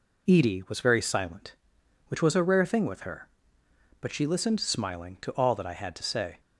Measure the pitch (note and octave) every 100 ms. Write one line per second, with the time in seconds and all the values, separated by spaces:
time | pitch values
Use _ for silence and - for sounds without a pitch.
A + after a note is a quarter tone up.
0 | _ _ - F3+ A#2+ F#2+ F#2 G#2 B2 A#2
1 | - G#2 F2+ F2 - _ _ _ _ _
2 | _ - D#3+ F#3 F3 F#3+ F3+ A#3 D3+ F#2
3 | F2+ D#2+ - _ _ _ _ _ _ _
4 | - - D3 F3 A#3 A3 - - G2 F2
5 | F2 F#2+ - - B2+ G#2 F2+ F2 F#2+ -
6 | - A#2+ F2+ - _